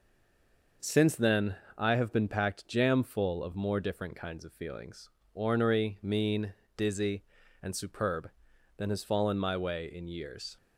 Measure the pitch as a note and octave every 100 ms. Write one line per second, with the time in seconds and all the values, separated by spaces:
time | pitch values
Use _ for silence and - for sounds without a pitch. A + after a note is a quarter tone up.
0 | _ _ _ _ _ _ _ _ - C#3+
1 | D#3+ - A2+ G#2+ G2+ G2 - - A2 A#2+
2 | A#2 A#2 G#2 G#2 G#2 - - A#2 B2+ C3
3 | A#2+ - F#2+ E2+ F2 F2+ G2+ G2+ F#2 -
4 | F2+ E2 E2+ E2 E2 - E2 A#1 A#1+ -
5 | - _ _ F#2+ A2 A#2 A#2 A2 G#2+ G2
6 | G2 G#2 G#2+ G#2+ G#2 - _ - G#2+ G2
7 | G#2 G2+ _ _ - _ F#2+ F#2 G2 -
8 | G#2+ E2 F2+ _ - _ _ - G#2 G2+
9 | - G#2 G#2 G2+ F#2+ F#2 F2+ E2+ E2 F2
10 | F2 E2+ C#2+ - - - _